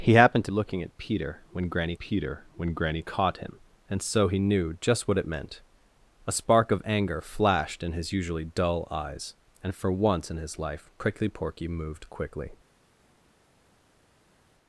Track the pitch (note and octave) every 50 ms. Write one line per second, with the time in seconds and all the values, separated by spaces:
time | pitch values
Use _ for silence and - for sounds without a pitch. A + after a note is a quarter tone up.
0 | - A#2 A2 A#2 A#2+ A#2 - A#2+ G2+ - G2 G#2+ G#2+ - - F#2 F2 F#2 _ -
1 | - - A2 F#2 D2 C#2 D2 - - _ - F#2 F2+ E2+ - F2 E2+ E2 E2+ -
2 | - - A2 F#2+ D2+ C2+ C#2+ - - - - - F2 E2+ D#2+ - E2 D#2 D#2 D#2+
3 | D#2+ - - - G2 F2+ - - - - - - - _ _ _ _ _ G2+ G2
4 | - - - A2+ G2+ F#2 G2 F#2+ G2 G2+ G#2 G2 F2 D#2+ E2 - - - A#2+ -
5 | - - G2+ F#2+ - D#2+ D#2+ D2 C2+ - - - - _ _ _ _ _ _ _
6 | _ _ _ _ - - - - - - A2+ A2+ A2 - G#2+ F2+ - A2 G#2+ G#2
7 | G2+ F2+ D#2 D#2+ - - - - G#2+ G2+ F#2 E2+ D2 - - - F2 E2+ E2 E2
8 | E2 - G2+ G2 F2+ E2+ E2+ D#2+ D#2+ E2 - - F2+ F2 F2 E2+ - - D#2+ D#2
9 | D2+ D2 C2+ C2+ - - - _ _ _ _ _ - F#2 F2 - - F#2+ F#2 F#2+
10 | G#2 G#2+ F#2+ F2+ - - E2+ E2 D#2+ D#2 - - D#2+ D2+ D2 - - - _ _
11 | - A2 - - A2 G2+ - - - D#2 - - E2 E2+ E2+ E2 D#2+ D#2 D#2 -
12 | - - - - D#2+ C#2+ - D2 C2+ C2+ - _ _ _ _ _ _ _ _ _
13 | _ _ _ _ _ _ _ _ _ _ _ _ _ _ _ _ _ _ _ _
14 | _ _ _ _ _ _ _ _ _ _ _ _ _